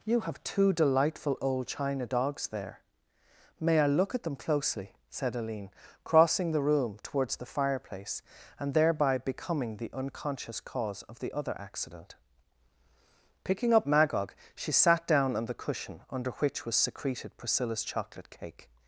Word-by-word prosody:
"You 230 +2 +2
have - - -7
two 195 -1 +3
delightful 145 -2 +2
old 130 -2 -1
china 140 -3 -3
dogs 130 +4 -1
there. 100 -3 -8 0.8
May 160 -1 +4
I 150 - +5
look 180 - +2
at 250 - -3
them 160 -4 -3
closely?" 135 -10 -1 0.2
said - - -3
Aline, 110 -4 -5 0.3
crossing 165 +1 +5
the 155 - +2
room 140 -7 +1
towards 135 -4 -1
the 125 - -10
fireplace 130 -8 -3 0.4
and 140 -1 -2
thereby 155 -4 +4
becoming 130 -2 -3
the 115 +2 -7
unconscious 135 -2 -5
cause 105 -6 -5
of 120 - -16
the - - -5
other 150 -1 -4
accident. 100 0 -8 1.3
Picking 230 +5 +1
up 225 - +7
Magog, 150 -9 +3 0.2
she - - -5
sat 170 0 +7
down 140 -6 +3
on 115 - -2
the 125 - -7
cushion - - -6
under 130 -1 -3
which 140 +5 -2
was 115 -1 +1
secreted 130 -3 0
Priscilla's 115 -2 0
chocolate - - -6
cake. - - -14
140 Hz, 155 wpm, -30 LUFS, 120-155 Hz, 1.3 s, up